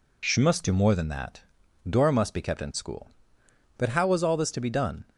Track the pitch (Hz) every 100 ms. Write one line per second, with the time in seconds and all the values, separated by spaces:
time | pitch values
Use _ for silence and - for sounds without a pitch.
0 | _ _ - - 151 - - 92 104 92
1 | 80 71 64 - _ _ _ _ 92 101
2 | 151 127 101 90 - 82 71 - - 57
3 | - _ _ _ _ _ _ - 120 143
4 | 185 180 165 160 156 - 123 131 117 78
5 | -